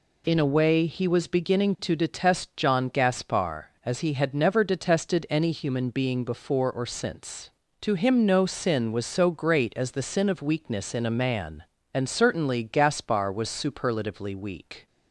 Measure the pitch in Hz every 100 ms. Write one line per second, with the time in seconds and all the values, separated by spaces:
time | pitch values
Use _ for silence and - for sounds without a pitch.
0 | _ _ - 165 147 147 156 160 165 -
1 | 185 175 165 180 165 190 202 190 - 156
2 | 165 - 185 180 - - 147 127 127 143
3 | 127 123 - 110 87 78 - _ 123 123
4 | 165 135 139 143 165 220 190 180 - 165
5 | - 175 - 151 165 - 147 127 127 123
6 | 131 127 120 117 - 135 131 - 120 -
7 | - - - - - _ _ _ - 190
8 | 240 254 214 190 190 - 190 143 113 117
9 | - - 180 165 160 160 117 - 127 139
10 | - - 202 180 143 160 - 107 - 123
11 | 117 117 127 113 80 78 - _ _ 135
12 | 131 - 233 165 143 120 113 147 147 -
13 | - 107 98 98 110 - 151 - 127 110
14 | 104 - 101 98 101 87 - - _ _
15 | _